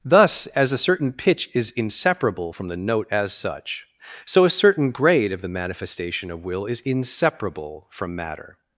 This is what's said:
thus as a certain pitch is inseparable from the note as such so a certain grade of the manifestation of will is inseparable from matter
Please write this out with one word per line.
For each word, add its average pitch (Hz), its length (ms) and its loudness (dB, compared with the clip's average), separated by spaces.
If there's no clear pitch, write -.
thus 180 440 4
as 135 240 2
a 135 80 -2
certain 151 340 0
pitch - 400 0
is 120 180 0
inseparable 107 800 0
from 92 180 -10
the 87 80 -6
note 107 340 -2
as 101 220 0
such - 540 -8
so 185 200 6
a 175 60 4
certain 160 420 4
grade 127 400 2
of 92 80 -8
the 92 80 -8
manifestation 90 800 -6
of 85 140 -10
will 92 220 -4
is 117 140 -4
inseparable 110 1080 -4
from 87 240 -8
matter 80 440 -10